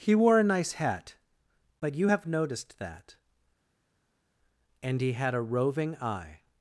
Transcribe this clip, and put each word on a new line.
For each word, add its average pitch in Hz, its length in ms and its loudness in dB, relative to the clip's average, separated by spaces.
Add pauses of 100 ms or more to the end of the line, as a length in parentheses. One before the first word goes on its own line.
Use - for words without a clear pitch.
He 214 140 4
wore 226 240 6
a 220 40 6
nice 190 280 0
hat 113 420 -4 (680)
but 151 140 -4
you 170 140 0
have 202 200 2
noticed 160 520 -4
that; 85 380 -14 (1700)
and 131 180 -4
he 131 120 0
had 127 200 -4
a 123 100 -2
roving 131 600 -2
eye. 90 380 -8 (200)